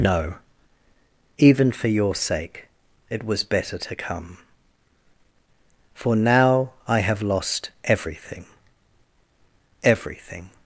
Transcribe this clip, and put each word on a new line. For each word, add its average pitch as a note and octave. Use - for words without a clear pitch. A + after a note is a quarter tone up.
No, F2
even C3+
for -
your G#2
sake -
it A2+
was G#2
better -
to -
come. F2
For A#2
now B2+
I A#2
have G2+
lost G2
everything, -
everything. F2+